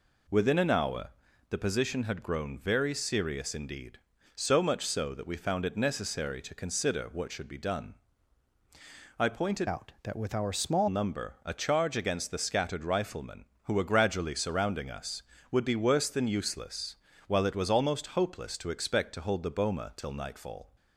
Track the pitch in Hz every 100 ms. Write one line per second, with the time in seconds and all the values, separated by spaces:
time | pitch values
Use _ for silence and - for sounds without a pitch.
0 | _ _ _ 104 107 160 175 101 69 64
1 | - - _ _ _ 107 101 104 127 131
2 | 110 92 - 80 73 67 95 120 143 143
3 | - 117 82 69 69 78 71 69 62 -
4 | _ _ _ - - 143 180 117 - -
5 | 73 67 - 85 - 92 90 104 135 139
6 | 98 - 73 65 - - 90 - 147 82
7 | 58 82 71 - 71 69 98 87 52 -
8 | _ _ _ _ _ _ _ - - -
9 | - - 117 120 185 196 180 85 - -
10 | 107 107 107 110 104 98 - 165 208 98
11 | 104 69 57 - - - - 151 165 131
12 | 98 87 - 87 - 104 87 87 82 95
13 | 104 80 64 50 - _ - 101 90 110
14 | 110 95 80 71 - 87 101 82 67 53
15 | - - - - - 127 123 113 113 143
16 | - 139 120 104 - - 58 - - -
17 | _ - - 101 98 95 90 110 143 143
18 | - - 180 - 57 - 87 82 - 113
19 | - - 90 95 87 98 104 87 53 -
20 | 73 69 69 - 65 50 - _ _